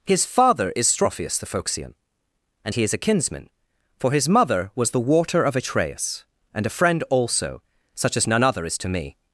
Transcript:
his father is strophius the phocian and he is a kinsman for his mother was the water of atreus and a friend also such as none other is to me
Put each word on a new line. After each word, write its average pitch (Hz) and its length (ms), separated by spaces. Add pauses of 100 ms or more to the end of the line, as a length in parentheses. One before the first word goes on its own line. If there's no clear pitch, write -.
his 190 200
father 233 500
is 117 120
strophius - 500
the - 80
phocian 76 480 (720)
and 104 100
he 117 100
is 104 100
a 107 40
kinsman 170 520 (500)
for 127 120
his 143 180
mother 123 460
was 120 160
the 131 80
water 156 440
of 131 120
atreus - 720 (280)
and 104 120
a 113 40
friend 170 400
also 117 520 (320)
such - 220
as 110 120
none 113 160
other 107 220
is 82 140
to 92 100
me 82 280 (160)